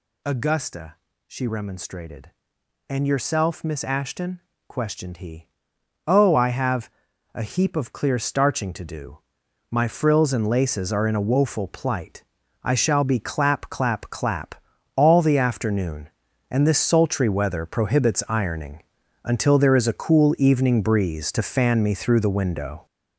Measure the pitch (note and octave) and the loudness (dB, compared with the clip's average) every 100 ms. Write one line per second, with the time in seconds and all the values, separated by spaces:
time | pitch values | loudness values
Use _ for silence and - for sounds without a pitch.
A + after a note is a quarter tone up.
0 | _ _ C#3+ C3 D3 D#3 - F#2 D#2+ - | _ _ -6 -2 0 -2 -4 -12 -14 -18
1 | _ _ _ - B2 G#2+ G#2 F2+ - F2+ | _ _ _ -6 -4 -4 -6 -8 -10 -10
2 | E2 C#2+ - _ _ _ _ _ _ C#3 | -10 -14 -18 _ _ _ _ _ _ -4
3 | C#3+ C#3 - D#3+ D#3+ E3 D#3+ D3 - C3+ | 0 0 0 0 0 -2 -6 -6 -4 -4
4 | C3+ - F3+ F3+ _ _ _ - G#2+ - | -6 -8 -8 -8 _ _ _ -6 -6 -6
5 | F#2 E2+ F2+ D#2+ _ _ _ _ _ _ | -12 -10 -12 -12 _ _ _ _ _ _
6 | - F#3+ G#3 C#3+ B2 B2 C3 B2+ - _ | 2 4 4 4 2 0 0 -2 -6 _
7 | _ _ _ - A2 - F#3+ E3 B2 - | _ _ _ -8 -6 -2 -2 -2 -6 -4
8 | C#3+ B2 - - C#3+ - F#2+ E2+ E2 D#2 | -2 -2 -2 0 0 0 -8 -8 -10 -10
9 | C#2 D#2 _ _ _ _ _ A#2 A#2 - | -12 -16 _ _ _ _ _ -2 -2 0
10 | D3+ D3+ D3+ B2+ G#2+ A#2+ C3+ G2+ F#2 G#2 | 2 4 4 0 0 0 0 -2 -2 0
11 | A2 G#2+ G2+ C3 C#3 - F#2+ - C3+ G2+ | 0 0 0 0 0 -2 -8 -6 -6 -6
12 | D#2+ - _ _ _ _ A#2 B2+ - D3 | -8 -18 _ _ _ _ -2 -2 0 0
13 | C3+ B2+ - - C#3+ C#3+ - - B2+ A2 | 0 0 -2 -2 0 0 -6 -4 -2 -2
14 | - - A#2+ F2 - - _ _ _ - | -8 -6 -4 -4 -8 -18 _ _ _ 2
15 | D3+ F3 D#3 C#3+ B2 - A2 G2+ F2+ D2+ | 4 6 4 2 0 -2 -2 -2 -2 -6
16 | D2 _ _ _ _ C3+ D3 D3+ - E3 | -12 _ _ _ _ 2 2 2 2 2
17 | E3 - A#2+ G2 G2+ E2+ D#2+ - G2+ C#3+ | 2 2 0 2 0 -2 -4 -2 0 2
18 | A#2+ G2 - A2+ F#2 D#2+ C#2+ D2+ _ _ | 2 0 -4 -2 -2 -4 -8 -14 _ _
19 | _ _ - A#2+ C#3+ C#3+ C3+ C3 A#2 - | _ _ -4 0 4 4 6 4 2 -4
20 | - D#3+ D3 - C3+ B2+ C3 A#2+ G#2 A2 | 2 4 6 4 4 4 4 2 4 2
21 | F#2 D#2 D#2 - - - B2 A#2 G#2+ G2 | 2 -2 -4 -4 -2 0 2 2 2 0
22 | - A#2 G#2 G2 F#2 D#2 C#2+ D2 _ _ | 2 2 4 0 0 -2 -6 -10 _ _
23 | _ | _